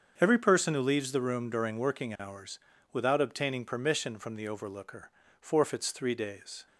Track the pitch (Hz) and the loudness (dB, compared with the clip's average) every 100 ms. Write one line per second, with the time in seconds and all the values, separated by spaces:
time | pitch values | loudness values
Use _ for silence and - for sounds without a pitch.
0 | _ - 180 240 214 185 - 147 127 143 | _ 2 6 6 8 6 4 0 2 2
1 | 131 135 123 123 120 117 113 110 135 139 | 0 -2 0 -2 -2 -2 -2 0 -2 -2
2 | 123 104 98 98 98 - _ _ _ 131 | -8 -8 -10 -12 -14 -18 _ _ _ 0
3 | 123 143 131 - 139 131 113 123 139 151 | 2 4 2 0 -4 -4 -6 -2 0 0
4 | 131 107 117 110 107 104 107 98 - 104 | -4 -8 -10 -8 -6 -6 -8 -10 -14 -16
5 | - _ _ _ - 156 143 123 - - | -20 _ _ _ 0 2 2 0 -6 -4
6 | 127 113 104 98 - - - | -2 -2 -4 -8 -16 -18 -18